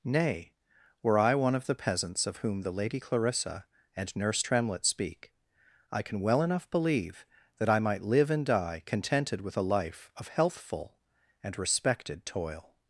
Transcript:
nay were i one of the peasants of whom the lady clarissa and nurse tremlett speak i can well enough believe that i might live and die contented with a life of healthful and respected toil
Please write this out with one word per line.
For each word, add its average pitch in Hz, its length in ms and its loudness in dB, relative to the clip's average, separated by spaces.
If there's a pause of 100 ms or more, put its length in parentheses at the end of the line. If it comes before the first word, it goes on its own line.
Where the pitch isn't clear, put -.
nay 127 500 -2 (480)
were 107 160 6
i 117 180 6
one 131 180 4
of 131 120 -2
the 135 100 0
peasants 90 500 -2
of 98 120 -6
whom 101 240 -2
the 92 100 -2
lady 110 300 -2
clarissa 117 680 -2 (300)
and 98 200 -6
nurse 104 280 0
tremlett 117 420 0
speak - 500 -4 (560)
i 107 120 -2
can 107 180 -6
well 117 220 4
enough 175 280 -2
believe 151 560 0 (320)
that 110 120 2
i 107 100 6
might 104 220 0
live 131 280 4
and 151 140 0
die 90 400 0
contented 117 560 -2
with 95 160 -6
a 101 60 0
life 92 560 -2
of - 100 -12
healthful - 720 -2 (440)
and 101 160 -8
respected 92 680 -2
toil 80 500 -6 (140)